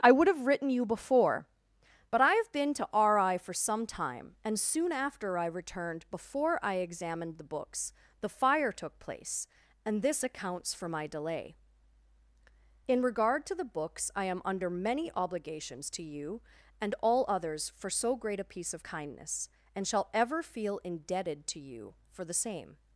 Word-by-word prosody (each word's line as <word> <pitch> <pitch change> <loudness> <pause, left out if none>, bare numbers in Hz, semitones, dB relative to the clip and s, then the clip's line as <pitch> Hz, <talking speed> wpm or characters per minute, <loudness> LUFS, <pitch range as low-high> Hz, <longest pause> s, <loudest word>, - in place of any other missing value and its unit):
I 245 - +14
would 320 +8 +8
have 300 -10 +4
written 280 -1 +4
you 245 -1 +3
before, 235 +2 +4 0.6
but 230 - +4
I 270 - +10
have 450 +1 +3
been 290 0 +1
to - - -2
R 210 0 +7
I 185 -2 +4
for 180 +1 -10
some 215 +5 +2
time 125 - -6
and 215 0 0
soon 325 - +3
after 265 - -2
I 170 - +1
returned 170 -1 -6
before 290 - 0
I 200 -1 +1
examined 170 -2 -4
the 160 - -14
books, 150 0 -5 0.3
the 210 - -2
fire 275 +7 +4
took - - -10
place, - - -5 0.4
and 210 -1 0
this 285 +1 +3
accounts 185 -8 -3
for 175 - -7
my 155 -2 -3
delay. 155 +1 -6 1.3
In 250 -1 +4
regard 245 +3 +3
to 390 - -4
the 365 -10 -5
books 160 -1 -2
I 200 -1 0
am 185 0 -2
under 190 -2 -1
many 230 - -1
obligations 155 -6 -4
to 175 - -6
you 150 +8 -9 0.4
and 210 -1 -1
all 240 +4 +6
others 165 -6 -1
for 195 - -9
so 240 +6 +3
great 215 -5 -4
a 195 - -4
piece 175 -2 -5
of 170 - -12
kindness, 150 -1 -5 0.3
and 195 -1 -3
shall 200 -1 +2
ever 245 +10 +3
feel 210 -9 -4
indebted 170 -2 -4
to 160 - -3
you 115 -8 -14 0.2
for 185 - -9
the 175 -1 -1
same. 170 - -2
195 Hz, 180 wpm, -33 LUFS, 170-245 Hz, 1.3 s, I